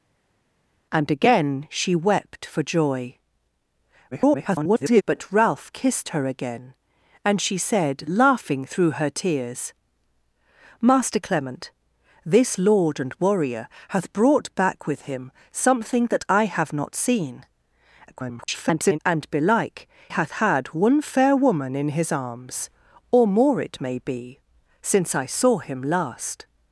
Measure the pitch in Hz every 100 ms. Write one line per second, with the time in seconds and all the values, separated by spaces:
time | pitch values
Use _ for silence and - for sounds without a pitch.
0 | _ _ _ _ _ _ _ _ _ 160
1 | 147 147 233 226 143 139 147 - - 175
2 | 180 185 - - - - 143 170 147 131
3 | 123 - _ _ _ _ _ _ _ _
4 | _ 127 277 202 - 165 156 220 143 226
5 | - 147 - 202 220 143 - - 262 -
6 | - 156 135 127 127 117 123 - _ _
7 | _ _ 202 208 - 185 - 214 151 139
8 | 151 190 269 254 - 135 131 - 170 131
9 | 147 - 190 147 120 123 - _ _ _
10 | _ _ _ _ _ _ - _ 233 262
11 | - 214 - 170 131 127 - _ _ _
12 | _ _ 160 202 254 - 185 214 165 147
13 | 131 - 185 202 139 113 113 - - 196
14 | - 196 247 285 - - 185 - - 139
15 | - 131 127 _ _ - 262 254 214 247
16 | 240 - - 196 220 - 160 147 143 -
17 | - 240 143 123 - _ _ _ _ _
18 | - - 127 117 - - - 156 - 151
19 | - 160 - 156 165 226 156 - - _
20 | _ - 156 - 214 147 - 156 214 294
21 | - 262 269 277 269 165 131 135 147 147
22 | 165 151 127 120 127 - - _ _ _
23 | _ 247 220 196 277 214 131 - 131 127
24 | - 123 123 131 _ _ _ _ - 202
25 | 175 151 131 - 254 202 - 131 135 180
26 | 143 110 - - - _ _